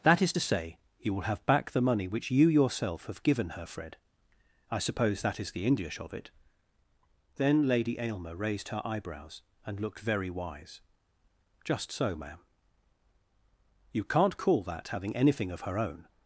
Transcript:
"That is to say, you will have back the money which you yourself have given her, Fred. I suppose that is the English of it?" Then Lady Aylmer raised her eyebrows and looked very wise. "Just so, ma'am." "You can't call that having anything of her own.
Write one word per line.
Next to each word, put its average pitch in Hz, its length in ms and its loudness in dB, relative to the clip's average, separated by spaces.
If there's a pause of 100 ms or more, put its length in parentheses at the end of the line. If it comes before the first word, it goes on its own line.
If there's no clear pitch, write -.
"That 165 180 8
is 180 120 2
to 165 100 0
say, 82 380 -2 (220)
you 104 120 0
will 95 100 -2
have 107 240 -4
back 127 260 2
the 131 80 2
money 117 260 2
which 107 240 -4
you 143 180 8
yourself 123 580 2
have - 160 -10
given 120 280 0
her, 82 160 -10
Fred. 82 300 -12 (720)
I 110 80 -2
suppose 104 440 0
that 107 180 -2
is 95 100 -6
the 90 140 -6
English 107 340 0
of 80 140 -10
it?" - 180 -10 (1040)
Then 143 320 4
Lady 120 320 2
Aylmer 92 380 -6
raised 104 320 -4
her 107 160 -4
eyebrows 82 580 -8 (220)
and 101 160 -8
looked 107 200 -6
very 101 300 0
wise. 85 500 -8 (840)
"Just - 260 -2
so, 107 240 -2
ma'am." 76 240 -12 (1500)
"You 107 120 -2
can't - 340 2
call 143 260 2
that 87 260 -8
having 98 260 -4
anything 127 360 4
of 87 100 -8
her 95 180 -4
own. 80 280 -4 (180)